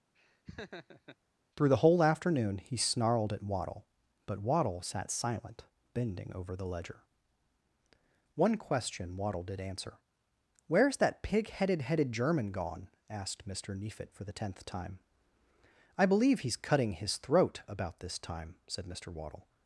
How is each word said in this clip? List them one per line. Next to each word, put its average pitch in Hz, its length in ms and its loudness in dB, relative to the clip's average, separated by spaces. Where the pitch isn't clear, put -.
Through 147 140 4
the 131 140 6
whole 165 200 8
afternoon 147 540 2
he 117 200 -8
snarled 113 540 2
at 101 120 -6
Waddle; 98 420 -4
but 101 140 -6
Waddle 110 400 0
sat - 300 -6
silent, 113 560 -4
bending 104 420 -4
over 92 220 -8
the 92 100 -6
ledger. 87 360 -8
One 202 200 4
question 92 600 -4
Waddle 98 240 -2
did 95 180 -8
answer. - 380 -10
"Where's 247 300 4
that - 260 2
pig 208 280 0
headed 185 320 0
headed 143 280 2
German 117 420 2
gone?" 90 360 -6
asked 101 360 -8
Mister 98 300 -6
Neefit 98 380 -8
for 104 100 -12
the 98 80 -10
tenth - 320 -6
time. 90 360 -8
"I 190 80 6
believe 214 340 6
he's 120 160 -2
cutting 123 380 2
his - 240 -4
throat 151 500 4
about 98 320 -6
this - 180 -8
time," 82 480 -8
said - 220 -8
Mister 87 220 -10
Waddle. 78 360 -10